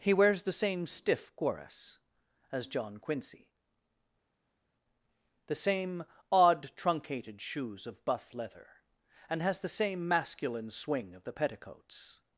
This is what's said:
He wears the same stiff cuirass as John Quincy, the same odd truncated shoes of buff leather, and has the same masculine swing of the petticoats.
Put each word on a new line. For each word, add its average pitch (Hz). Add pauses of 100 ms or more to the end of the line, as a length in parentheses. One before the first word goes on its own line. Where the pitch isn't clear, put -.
He 196
wears 202
the 190
same 180
stiff -
cuirass - (520)
as 127
John 107
Quincy, - (2000)
the 156
same 185 (300)
odd 170
truncated 135
shoes 117
of 110
buff -
leather, 117 (640)
and 160
has 185
the 185
same 185
masculine 123
swing 110
of 92
the 123
petticoats. - (180)